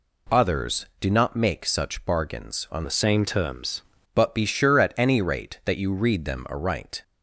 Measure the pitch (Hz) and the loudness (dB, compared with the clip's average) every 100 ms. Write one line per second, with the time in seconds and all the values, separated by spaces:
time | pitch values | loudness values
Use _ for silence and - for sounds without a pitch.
0 | _ _ - 120 95 73 60 - - _ | _ _ 0 2 4 0 -4 -8 -10 _
1 | 98 107 123 117 110 78 - - 71 - | 2 2 2 2 0 0 -4 -4 -4 -6
2 | - 85 76 58 53 - - 82 76 - | -2 -2 -2 -8 -10 -12 -8 -6 -4 0
3 | 107 104 101 101 76 64 - - _ _ | 2 2 2 0 -2 -6 -10 -10 _ _
4 | _ - 113 - 107 - 139 143 101 - | _ 2 2 0 -2 2 4 4 4 2
5 | 127 127 90 65 - - - 92 98 95 | 2 2 2 -2 -6 -8 -4 -2 -2 0
6 | 120 98 73 64 64 71 87 71 - - | 0 0 -2 -6 -6 -4 -4 -4 -8 -16
7 | _ _ | _ _